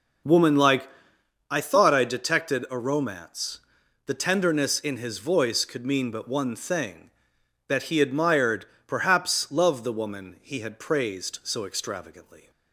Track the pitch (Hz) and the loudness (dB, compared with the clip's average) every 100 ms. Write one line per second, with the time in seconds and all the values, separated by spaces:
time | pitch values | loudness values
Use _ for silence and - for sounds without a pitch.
0 | _ _ 139 175 165 143 139 131 - - | _ _ 4 6 6 6 6 4 -2 -20
1 | _ _ _ _ _ 143 - 277 180 139 | _ _ _ _ _ -6 2 6 6 6
2 | 120 123 - 160 - 131 - 127 123 147 | 2 -2 0 -2 0 -4 -2 -6 -2 -2
3 | 127 90 82 - - - _ _ _ _ | -2 -8 -16 -10 -10 -10 _ _ _ _
4 | - 135 180 196 180 151 135 - 151 120 | -8 -4 0 2 2 0 0 -2 -4 -6
5 | 120 98 117 185 123 110 - 131 123 139 | -8 -8 -2 2 2 0 -4 -6 -4 -2
6 | 123 110 110 139 131 110 - 175 113 82 | -2 -6 -6 -4 -4 -6 -4 -4 -4 -10
7 | 85 _ _ _ _ _ _ 135 - 160 | -20 _ _ _ _ _ _ -4 0 2
8 | 131 139 170 151 120 107 - _ _ 123 | 2 2 2 2 2 -2 -8 _ _ -4
9 | 180 180 180 - - 143 175 131 117 110 | 2 2 2 -4 -2 2 2 2 -6 -6
10 | 107 98 95 87 - 135 110 107 - 151 | -6 -8 -14 -20 -12 -10 -10 -12 -2 -2
11 | 117 95 - - - 123 98 - - 95 | -2 -6 -10 -10 -8 -8 -6 -8 -8 -10
12 | 85 85 - 80 _ _ _ | -12 -20 -20 -20 _ _ _